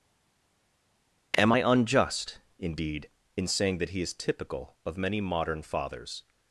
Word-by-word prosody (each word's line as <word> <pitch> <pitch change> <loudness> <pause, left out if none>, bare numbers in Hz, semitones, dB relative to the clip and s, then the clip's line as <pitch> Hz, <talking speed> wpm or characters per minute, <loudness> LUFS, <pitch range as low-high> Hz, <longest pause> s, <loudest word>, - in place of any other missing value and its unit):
Am 105 +3 +8
I 120 +2 +6
unjust, 125 -2 +3 0.2
indeed, 75 -2 -5 0.3
in 90 -2 -1
saying 95 -1 +2
that 85 0 -2
he 95 -1 -4
is 85 0 -3
typical - - -6
of - - -7
many 95 +3 -1
modern 80 -4 -2
fathers? - - -6
90 Hz, 130 wpm, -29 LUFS, 80-105 Hz, 0.3 s, Am